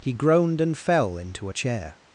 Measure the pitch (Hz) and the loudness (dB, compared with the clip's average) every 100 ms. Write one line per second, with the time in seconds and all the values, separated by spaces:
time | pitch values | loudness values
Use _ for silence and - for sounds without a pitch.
0 | 135 117 147 165 170 160 165 151 - 170 | -4 0 4 4 4 2 0 -2 0 2
1 | 104 87 90 92 98 - 127 113 80 - | 0 -4 -10 -10 -8 -4 -4 -4 -8 -14
2 | _ | _